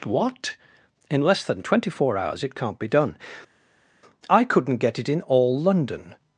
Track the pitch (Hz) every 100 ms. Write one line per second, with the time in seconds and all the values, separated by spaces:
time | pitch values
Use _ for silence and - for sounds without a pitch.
0 | - 113 240 254 - - _ _ _ _
1 | _ 139 147 196 - 101 - 226 220 -
2 | 139 98 85 - 135 - 117 - 110 143
3 | 135 - - - - _ _ _ _ _
4 | _ _ - 196 247 175 135 123 120 123
5 | 123 156 - 131 123 131 175 190 127 80
6 | 85 - _